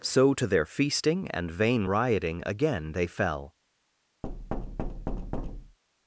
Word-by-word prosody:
So 135 +1 +6
to - - 0
their - - +3
feasting 150 +6 +1
and 85 -1 -4
vain 110 +5 +2
rioting 95 -4 +1
again 95 - -1
they 85 0 0
fell. 75 -8 -3
105 Hz, 100 wpm, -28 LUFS, 85-135 Hz, -, So